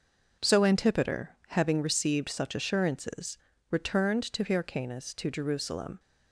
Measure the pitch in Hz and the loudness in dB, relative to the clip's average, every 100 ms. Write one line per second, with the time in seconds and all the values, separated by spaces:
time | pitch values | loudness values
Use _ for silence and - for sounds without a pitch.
0 | _ _ _ _ - 208 202 196 - 180 | _ _ _ _ 4 6 6 6 4 2
1 | - - 143 _ _ - 160 156 151 - | 0 -2 -8 _ _ 0 2 2 2 0
2 | 151 147 143 - 139 - - 196 180 139 | 2 0 -2 -6 -4 -4 -2 2 2 0
3 | - - - - _ _ _ 165 - 196 | -6 -8 -10 -12 _ _ _ -4 0 0
4 | 196 226 240 - 202 185 - 139 127 123 | 2 0 -4 -4 0 0 0 -6 -6 -8
5 | - - 151 147 147 143 - 82 - 185 | -10 -6 -6 -4 -2 -2 -4 -6 -8 -12
6 | _ _ _ | _ _ _